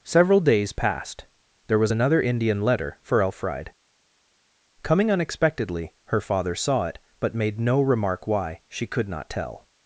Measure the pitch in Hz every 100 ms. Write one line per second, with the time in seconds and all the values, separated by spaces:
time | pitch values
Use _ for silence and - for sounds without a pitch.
0 | - 165 180 196 151 107 104 - 110 -
1 | - - - _ _ _ - 107 107 113
2 | 131 160 120 120 113 101 107 120 73 -
3 | - 117 95 - 92 69 73 _ _ _
4 | _ _ _ _ _ _ _ _ - 165
5 | 220 190 170 - 156 151 101 85 82 _
6 | - 110 - 98 90 87 - 131 85 -
7 | _ _ 117 113 110 107 117 135 135 120
8 | 101 92 - 104 85 82 _ - 117 139
9 | 101 80 - - 67 57 _ _